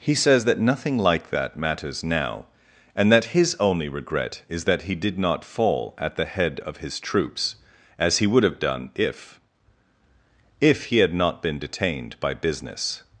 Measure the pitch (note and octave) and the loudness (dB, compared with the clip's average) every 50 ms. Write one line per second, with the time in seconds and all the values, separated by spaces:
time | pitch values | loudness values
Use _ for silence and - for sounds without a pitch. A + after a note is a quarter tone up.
0 | - - D3 B2 - D3 C3+ B2 A2 A#2+ A2+ - A2 A#2+ C#3+ D3 - D3+ C3+ A#2 | 0 0 0 2 6 6 6 6 6 2 2 2 2 0 0 0 -2 -2 0 2
1 | G2 F2+ E2+ D#2+ - - - C#2+ C2+ B1+ - C#2+ D#2+ D#2+ D#2 - - C#2+ C2 - | 4 4 2 2 -2 -4 -4 -4 -4 -4 -6 -4 -4 -4 -4 -4 -6 -10 -8 -6
2 | - E2 E2 D#2+ C#2 A#1+ G#1+ G#1 - _ _ _ _ _ _ _ _ _ _ G2 | -4 -2 -2 0 -2 -4 -6 -10 -14 _ _ _ _ _ _ _ _ _ _ 2
3 | G2+ G#2 A2+ A#2 A2+ - - F3 F3 E3 - - G2+ G2 F2+ E2+ D#2 D2 C2+ C#2+ | 4 6 6 6 4 2 2 2 2 2 2 0 2 2 2 0 -2 -4 -6 -8
4 | C#2 - D#2 C#2+ B1 A#1 - - _ - E2+ E2+ - G2 F2+ D#2+ D#2+ F#2+ F#2+ D#2+ | -8 -4 -4 -2 -2 -4 -8 -14 _ -8 -8 -2 2 2 0 0 0 -6 -6 -2
5 | F2 G#2 F2+ F#2+ F#2+ F2 D#2+ C2 - - - - A2+ G#2 D2+ B1 A1+ G#1 - - | -2 -4 -2 0 0 0 0 -2 -4 -10 -2 0 0 2 2 0 -4 -8 -8 -6
6 | D#2 D2+ - - D#2+ - - G2 F2 D#2 C#2 - - F2 - - E2+ C#2+ - - | -6 -6 -4 -4 -6 -4 -2 -2 -2 0 -2 -6 -10 -10 -12 -10 -12 -10 -10 -10
7 | - - - G2+ D2+ - - - - - - _ _ _ _ _ _ _ _ - | -8 -2 0 0 0 0 -4 -6 -8 -8 -8 _ _ _ _ _ _ _ _ -2
8 | E2 F2 E2+ - G#2+ G2+ A2 B2+ G#2+ F2+ D2 - D#2 C#2 C2 B1+ C2 C2 _ - | 0 0 2 2 2 4 4 4 4 4 0 0 -4 -4 -2 -4 -10 -10 _ -2
9 | G#2 C#2 A#1+ - - - - _ _ _ _ _ _ _ _ _ _ _ _ _ | -2 -2 -4 -8 -18 -20 -20 _ _ _ _ _ _ _ _ _ _ _ _ _
10 | _ _ _ _ _ _ _ _ _ _ _ _ - D#3 C#3 - - - A#2+ A2+ | _ _ _ _ _ _ _ _ _ _ _ _ 4 4 4 2 -2 0 4 4
11 | G2 E2+ E2+ F2 F2+ E2+ - - - E2 D2+ C#2+ D2 C#2+ - - G2 F2+ D2+ C2 | 4 4 4 2 2 0 0 -2 -4 -4 -4 -4 -8 -10 -6 -4 -4 -4 -4 -6
12 | A#1+ A1+ - _ - C#2+ C2+ A#1+ - E2 D2+ C#2 B1 A#1+ G1+ - - - - - | -10 -12 -10 _ -6 -6 -4 -2 -2 -2 -2 -4 -8 -12 -10 -8 -8 -8 -8 -10
13 | - _ _ _ | -18 _ _ _